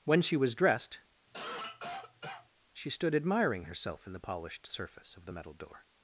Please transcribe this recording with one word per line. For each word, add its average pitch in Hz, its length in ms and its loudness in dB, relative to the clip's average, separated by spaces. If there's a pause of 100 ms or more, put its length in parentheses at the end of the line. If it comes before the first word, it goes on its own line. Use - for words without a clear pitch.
When 165 200 8
she - 120 4
was 131 200 4
dressed, 151 440 2 (1700)
she - 160 -6
stood 160 240 2
admiring 151 500 2
herself 80 420 -6
in 95 60 -10
the 92 80 -10
polished 85 460 -6
surface - 500 -10
of 87 80 -20
the 90 80 -10
metal 80 240 -10
door. - 320 -16 (180)